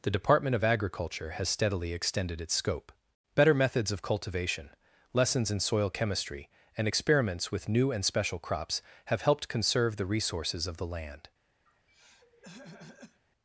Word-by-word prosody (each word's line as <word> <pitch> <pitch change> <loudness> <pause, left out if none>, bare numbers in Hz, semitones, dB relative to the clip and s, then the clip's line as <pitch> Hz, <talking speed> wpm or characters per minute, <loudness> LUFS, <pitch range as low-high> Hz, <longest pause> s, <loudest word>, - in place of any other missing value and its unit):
The - - -1
Department 130 +6 +4
of 110 - -2
Agriculture 100 -8 -1
has 95 +2 -4
steadily 90 -4 0
extended 85 -1 -2
its 80 - 0
scope. - - -2 0.4
Better 150 +2 +8
methods 130 -6 +2
of 100 - -5
cultivation, 95 -4 -3 0.4
lessons 125 -3 +2
in 100 - -2
soil 105 +2 +2
chemistry, 90 -9 -3 0.3
and 110 -1 0
experiments 110 - +2
with 100 +1 -6
new 125 +5 +3
and 105 -7 -3
special - - +1
crops - - -3 0.3
have - - -1
helped 145 0 +2
conserve 115 0 +2
the 100 - -3
resources 90 -4 -1
of 85 - -8
the 90 - -6
land. 80 -4 -10
105 Hz, 145 wpm, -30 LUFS, 90-115 Hz, 0.4 s, Better